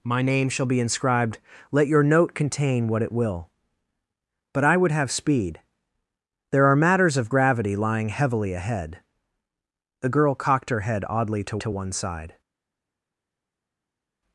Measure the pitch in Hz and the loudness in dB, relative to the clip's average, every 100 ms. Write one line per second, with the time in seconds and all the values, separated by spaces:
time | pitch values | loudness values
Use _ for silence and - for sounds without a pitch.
0 | 120 123 131 135 135 - 131 127 117 - | -2 -2 0 0 0 -2 0 0 0 -2
1 | 135 120 117 107 _ - - 139 143 151 | 0 2 0 -4 _ -20 -2 0 4 4
2 | 147 160 175 - 147 - 143 123 113 110 | 4 4 2 0 -4 -2 0 0 0 -2
3 | 113 117 113 87 82 _ _ _ _ _ | -2 -2 -2 -4 -10 _ _ _ _ _
4 | _ _ _ _ _ 139 143 180 180 151 | _ _ _ _ _ 0 2 4 2 0
5 | 135 - - 139 90 78 _ _ _ _ | -2 -2 0 0 -2 -8 _ _ _ _
6 | _ _ _ _ _ 139 139 139 165 185 | _ _ _ _ _ 4 4 6 4 4
7 | 180 135 110 135 135 117 104 101 107 110 | 2 2 0 2 2 2 -2 -2 -2 -2
8 | 107 104 143 117 101 90 95 110 80 87 | -4 -2 -2 -2 -4 -4 -6 -6 -8 -14
9 | _ _ _ _ _ _ _ _ _ _ | _ _ _ _ _ _ _ _ _ _
10 | 127 139 147 131 - 131 - 113 101 107 | -4 0 0 0 0 -2 0 -4 -2 -4
11 | 92 110 107 107 98 107 113 98 95 92 | -4 -4 -2 -4 -6 -8 -6 -8 -8 -8
12 | 98 82 80 - _ _ _ _ _ _ | -8 -10 -14 -20 _ _ _ _ _ _
13 | _ _ _ _ _ _ _ _ _ _ | _ _ _ _ _ _ _ _ _ _
14 | _ _ _ | _ _ _